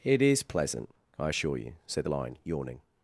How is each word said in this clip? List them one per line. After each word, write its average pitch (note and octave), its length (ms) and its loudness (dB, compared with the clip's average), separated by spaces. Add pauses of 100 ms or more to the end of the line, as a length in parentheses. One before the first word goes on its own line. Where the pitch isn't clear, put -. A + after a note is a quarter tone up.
"It C3 180 4
is C#3 220 6
pleasant, C#2 460 -2 (300)
I D2+ 100 0
assure D2+ 300 -2
you," A#1 160 -10 (120)
said D2 200 -4
the D#2 60 -2
Lion, C2+ 360 -4
yawning. C#2 380 -6 (220)